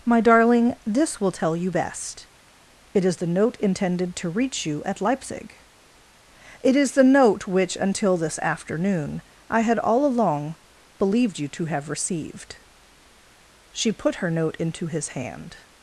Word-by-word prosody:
"My 235 -1 +4
darling, 235 +2 +6
this 260 +4 0
will 190 -2 +1
tell 160 -2 -2
you 180 +2 -3
best. 175 -2 -5 0.7
It 205 -4 +2
is 185 -3 +1
the 180 - -5
note 205 +8 +1
intended 180 -3 -2
to 175 - -4
reach 245 +6 -2
you 150 -1 -5
at 195 +1 -5
Leipzig; 250 +7 -4 1.1
it 260 +2 +4
is 280 -4 +3
the 270 - +6
note 260 -7 +6
which, 185 -1 0
until 195 -1 +1
this 160 -2 -4
afternoon, 165 +1 -3 0.3
I 225 - +3
had 230 -1 +2
all 240 +7 +2
along 165 - 0 0.4
believed 210 -1 +1
you 145 -1 -5
to 170 - -6
have 155 -1 -5
received." 150 +2 -6 1.1
She 225 - 0
put 290 +3 -3
her 175 - -1
note 160 -1 -2
into 165 +2 -5
his 160 -2 -5
hand. - - -11
195 Hz, 155 wpm, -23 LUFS, 170-235 Hz, 1.1 s, darling